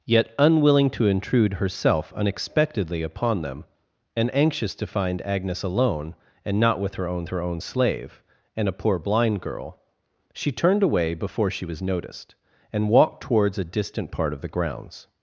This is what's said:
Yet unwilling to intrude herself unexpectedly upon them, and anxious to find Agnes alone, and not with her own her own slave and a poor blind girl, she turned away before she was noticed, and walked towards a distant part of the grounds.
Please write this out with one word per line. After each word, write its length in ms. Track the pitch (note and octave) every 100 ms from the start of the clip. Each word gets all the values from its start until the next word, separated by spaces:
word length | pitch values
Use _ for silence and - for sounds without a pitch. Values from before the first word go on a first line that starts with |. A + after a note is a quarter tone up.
Yet 280 | - A2+ - -
unwilling 500 | D3+ D#3+ D3 C#3+ C#3
to 160 | - G#2+
intrude 480 | F#2+ - B2+ G#2
herself 560 | F#2 F#2+ - C3+ E2 -
unexpectedly 840 | - G2+ - - - D3+ - E2 E2+
upon 400 | D#2+ - A#2+ G#2
them, 240 | D2 C2+ - _ _ _ _
and 180 | - A#2
anxious 420 | C3+ D#3 - G#2
to 120 | - -
find 340 | G#2 F#2 F#2
Agnes 420 | F#2+ G2 F#2+ F2+
alone, 520 | F#2+ G2 B2+ D#2 D#2 - _ _
and 160 | - G2+
not 200 | A#2 F2+
with 160 | G2
her 120 | - F2
own 200 | F2+ E2+
her 120 | F2+
own 200 | F2 E2+
slave 600 | - B2 A#2+ B1+ C2 - _ _ _ -
and 120 | G#2
a 40 |
poor 280 | - A2+ F#2
blind 400 | F#2 G#2+ A#2 G2+
girl, 400 | E2+ A1 C#2+ - _ _ _ _ _
she 200 | - D3
turned 300 | - F3 G3+
away 300 | F#3+ G2 E2
before 380 | E2 G2 - G2+
she 140 | -
was 180 | E2+ D#2+
noticed, 540 | F#2 F#2 - - - _ _ _ _
and 160 | G#2+ G#2+
walked 320 | A#2+ D3+ -
towards 380 | - A2+ G2+ F#2+
a 60 |
distant 480 | E2+ G#2+ G2+ - F2
part 200 | - D#2
of 100 | C#2+
the 60 | D#2+
grounds. 600 | F2 E2 A1+ G#1 - - _